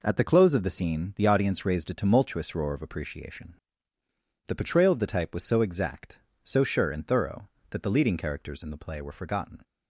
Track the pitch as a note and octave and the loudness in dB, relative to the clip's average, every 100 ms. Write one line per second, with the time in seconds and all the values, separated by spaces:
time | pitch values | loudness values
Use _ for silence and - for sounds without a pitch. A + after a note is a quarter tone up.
0 | G#2+ G#2+ - F3 F#3 C#3 F#2 - E2+ D#2+ | 0 0 4 6 8 6 0 0 0 0
1 | F2+ G2+ G#2 G2+ G2+ F#2 G2 F2+ - F2+ | -4 2 4 4 2 0 0 0 -2 -2
2 | G2+ A#2+ C3+ E2+ D2+ E2+ D2 C#2+ D#2 D#2+ | 4 4 2 -4 -6 -4 -4 -4 -8 -8
3 | C#2+ - C2 - D#2+ - _ _ _ _ | -10 -12 -14 -16 -18 -20 _ _ _ _
4 | _ _ _ _ - - - E3+ F#3 C#3 | _ _ _ _ -8 -4 0 4 4 4
5 | G#2 F#2+ E2+ F2 - A2+ G#2+ F2 E2 - | 0 -2 -2 -4 0 2 0 -2 -4 -6
6 | - - _ _ - C3+ C#3 - E2+ D2 | -20 -20 _ _ -2 0 2 2 0 -2
7 | - B2 D2 - - _ _ G2+ G2+ A#2 | -2 0 0 -8 -16 _ _ -6 0 2
8 | C3+ F2 D#2 C#2+ - C#2 D2+ D2+ - D2+ | 2 0 -4 -6 -8 -10 -10 -12 -10 -10
9 | C#2+ - F2 G2+ - - - _ | -10 -12 -6 -6 -6 -16 -20 _